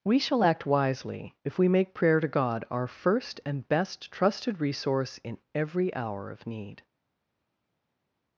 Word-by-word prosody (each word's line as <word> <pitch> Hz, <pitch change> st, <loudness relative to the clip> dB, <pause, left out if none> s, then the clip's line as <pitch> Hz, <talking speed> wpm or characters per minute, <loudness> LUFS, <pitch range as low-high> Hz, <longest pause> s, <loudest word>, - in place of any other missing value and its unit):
We 220 Hz, +6 st, +5 dB
shall 270 Hz, -4 st, +2 dB
act 165 Hz, -2 st, +3 dB
wisely 135 Hz, -5 st, -1 dB
if 140 Hz, -, -6 dB
we 185 Hz, -, +7 dB
make 185 Hz, +1 st, +3 dB
prayer 160 Hz, -2 st, +5 dB
to 160 Hz, -, 0 dB
God 125 Hz, -6 st, -1 dB
our 125 Hz, 0 st, -2 dB
first 205 Hz, -, -1 dB
and 140 Hz, -3 st, -5 dB
best 170 Hz, +5 st, -1 dB
trusted 195 Hz, +2 st, 0 dB
resource 135 Hz, -2 st, -1 dB
in 115 Hz, -1 st, -9 dB, 0.2 s
every 165 Hz, +5 st, -1 dB
hour 105 Hz, -6 st, -6 dB
of -, -, -17 dB
need. 105 Hz, -3 st, -10 dB
150 Hz, 150 wpm, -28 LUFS, 125-185 Hz, 0.2 s, we